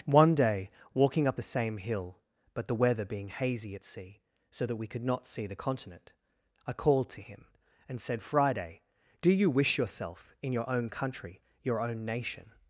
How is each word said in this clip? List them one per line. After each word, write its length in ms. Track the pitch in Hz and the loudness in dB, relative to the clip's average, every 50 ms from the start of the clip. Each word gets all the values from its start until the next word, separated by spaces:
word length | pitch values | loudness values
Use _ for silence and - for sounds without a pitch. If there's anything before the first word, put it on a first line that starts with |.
| - | 0
One 280 | - 139 147 156 165 165 | 8 8 8 8 8 6
day, 360 | 143 127 110 104 98 95 - _ - - - _ | 4 4 2 2 -2 -6 -10 _ -20 -20 -4 _
walking 340 | 131 135 135 - 160 147 | 4 4 4 4 2 2
up 100 | 135 123 | 2 0
the 80 | - 117 | -2 -6
same 340 | - - 131 117 110 110 | -2 -2 -2 -2 -2 -4
hill, 420 | 101 92 117 113 101 90 90 90 _ _ _ _ _ _ _ _ | -6 -4 -4 -4 -4 -4 -8 -14 _ _ _ _ _ _ _ _
but 140 | 127 110 | -8 -4
the 80 | - 123 | -4 0
weather 300 | 110 123 123 123 110 104 | 2 2 2 2 0 -4
being 240 | 92 107 101 101 98 | -6 -6 -8 -8 -10
hazy 460 | - - 131 127 123 110 110 104 | -6 -4 -2 -2 -2 -4 -6 -10
at 100 | 95 98 | -10 -10
sea, 380 | - - - 107 92 92 101 _ _ _ _ _ _ _ | -10 -12 -12 -12 -14 -16 -20 _ _ _ _ _ _ _
so 160 | - - 123 | -6 -6 -4
that 100 | 117 117 | -4 -2
we 100 | 110 113 | -6 -6
could 160 | 107 - 117 | -6 -6 -4
not 240 | 117 127 127 - - | -2 -2 -2 -2 -4
see 200 | - - - 110 | -10 -8 -6 -6
the 80 | 95 98 | -8 -8
continent, 580 | - - 135 131 127 - 98 87 - _ - _ _ _ _ _ _ _ _ _ _ _ | -6 -4 -4 -4 -4 -8 -14 -16 -18 _ -20 _ _ _ _ _ _ _ _ _ _ _
I 60 | - | -10
called 360 | 120 - - 151 139 135 123 - | -8 0 2 4 4 4 2 -4
to 100 | - - | -8 -14
him, 260 | 98 - 101 - - _ _ _ _ _ _ _ _ - | -14 -16 -18 -20 -20 _ _ _ _ _ _ _ _ -12
and 120 | 131 117 | -10 -8
said, 200 | - - 123 110 | -4 -4 -4 -6
"Friday, 600 | - - - 147 143 139 123 107 87 82 87 - _ _ _ _ _ _ _ _ | -6 2 2 4 4 4 2 -2 -6 -8 -12 -20 _ _ _ _ _ _ _ _
do 100 | - 175 | 4 4
you 180 | 190 190 208 175 | 4 6 4 4
wish 300 | 123 135 139 - - - | 4 4 4 4 2 0
yourself 560 | 123 104 - - 104 85 87 - - - _ _ | 0 -2 -2 -4 -6 -6 -8 -12 -20 -20 _ _
in 100 | - 135 | -6 -2
your 160 | 127 117 117 | -2 -2 -2
own 220 | 131 127 123 120 110 | 0 -2 -2 -2 -4
country, 520 | - - 139 131 127 - - 87 87 _ _ _ _ _ | -4 -4 -4 -4 -4 -8 -12 -14 -14 _ _ _ _ _
your 180 | _ 131 117 107 | _ -2 0 0
own 240 | 117 120 117 113 110 | -2 -2 -4 -4 -4
nation?" 480 | 113 113 120 120 - - - - - _ _ _ | -4 -4 -4 -4 -6 -10 -10 -16 -20 _ _ _